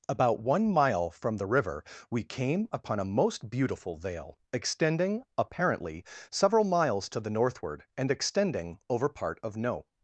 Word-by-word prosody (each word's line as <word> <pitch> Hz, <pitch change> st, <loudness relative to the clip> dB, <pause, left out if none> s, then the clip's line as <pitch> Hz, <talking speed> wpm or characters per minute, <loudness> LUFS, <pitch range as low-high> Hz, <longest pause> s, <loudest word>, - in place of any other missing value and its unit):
About -, -, +3 dB
one 185 Hz, -, +3 dB
mile 135 Hz, -, +4 dB
from 110 Hz, +6 st, -3 dB
the 100 Hz, -, -3 dB
river 95 Hz, -, +1 dB, 0.3 s
we 115 Hz, -3 st, -2 dB
came 150 Hz, -, -1 dB
upon 110 Hz, -3 st, -3 dB
a -, -, -1 dB
most 115 Hz, -, +1 dB
beautiful 125 Hz, -8 st, -2 dB
vale, 85 Hz, +1 st, -9 dB
extending, 180 Hz, +9 st, +1 dB
apparently, -, -, -1 dB, 0.3 s
several 215 Hz, +2 st, +5 dB
miles 160 Hz, -, +2 dB
to 120 Hz, -, -4 dB
the 110 Hz, -1 st, -6 dB
northward, 120 Hz, +4 st, -1 dB
and 135 Hz, +1 st, -1 dB
extending 140 Hz, -, 0 dB
over 130 Hz, +3 st, +1 dB
part 145 Hz, -, -5 dB
of 110 Hz, -1 st, -7 dB
No. 120 Hz, +2 st, -3 dB
125 Hz, 155 wpm, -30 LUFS, 105-170 Hz, 0.3 s, several